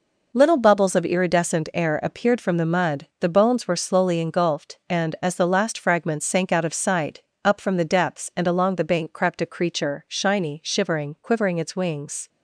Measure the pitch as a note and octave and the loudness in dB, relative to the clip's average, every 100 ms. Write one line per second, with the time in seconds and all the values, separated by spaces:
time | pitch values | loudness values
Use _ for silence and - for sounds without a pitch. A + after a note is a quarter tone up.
0 | _ _ _ A#3 D4+ E4 A3+ G3+ G3 F#3 | _ _ _ 2 4 6 4 4 4 2
1 | E3 F3 F3+ F3 E3+ E3+ D#3 F3 E3 D3+ | 0 0 2 2 2 -2 -2 -2 -2 -2
2 | E3 - A#3+ A#3+ - E3+ E3 E3+ F3 C#3 | -4 -2 0 0 0 0 0 0 0 -4
3 | - _ F3 F#3 A3 B3 - F3 - F#3 | -10 _ 2 4 4 2 -2 -4 0 2
4 | F#3 E3+ E3 F3 F3 C#3+ - - _ F3 | 2 0 0 0 0 0 -8 -20 _ -2
5 | D#3+ - F#3 - F3+ F#3 A3+ - - E3+ | -2 -2 -4 0 2 2 0 -2 0 0
6 | E3 D3+ - F#3 F#3 F3 D#3+ - - F3+ | -2 -4 -2 -2 0 0 0 -2 -2 -2
7 | D3 - _ _ G3+ G3+ G3+ F#3 D#3+ F#3 | -2 -8 _ _ 0 0 -2 -2 2 2
8 | D#3+ - - - F3 F3 F#3 F3 D#3+ F3 | 0 -4 -10 -2 0 2 0 0 -2 -2
9 | D#3+ - F3+ - E3 - F3 - D3+ C#3+ | -4 -2 -4 -2 -8 -2 -4 -2 -4 -6
10 | _ - G3 G3+ D#3+ D3+ - - F#3+ D#3+ | _ -2 0 0 -2 -6 -6 -4 -2 -2
11 | D3 D3+ - A3+ G3+ E3+ D#3+ - F3+ D3+ | -4 -12 -4 0 0 -2 -4 -4 -4 -4
12 | C#3+ - - _ | -8 -12 -12 _